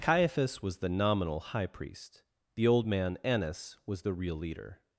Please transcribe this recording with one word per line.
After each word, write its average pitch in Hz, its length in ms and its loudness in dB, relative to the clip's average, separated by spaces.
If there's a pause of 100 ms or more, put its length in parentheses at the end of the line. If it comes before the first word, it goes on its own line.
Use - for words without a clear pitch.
Caiaphas 160 600 2
was 95 160 -4
the 90 100 -2
nominal 95 500 2
high 98 280 -4
priest. - 560 -14 (320)
The 113 100 2
old 117 220 6
man 92 360 0
Annas 101 540 -2 (100)
was 98 140 -4
the 101 140 -2
real 87 220 -2
leader. 82 440 -8 (180)